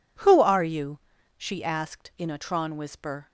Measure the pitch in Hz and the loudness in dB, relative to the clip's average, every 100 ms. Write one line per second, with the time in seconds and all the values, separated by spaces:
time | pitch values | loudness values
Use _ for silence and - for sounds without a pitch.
0 | _ - 392 359 190 190 165 156 143 147 | _ 0 6 8 6 2 0 -4 -6 -10
1 | _ _ _ _ - 185 165 160 156 - | _ _ _ _ -10 -8 -6 -6 -8 -12
2 | - - 165 147 - 175 160 151 147 - | -20 -10 -8 -8 -6 -4 -4 -8 -12 -10
3 | 151 143 143 | -10 -10 -12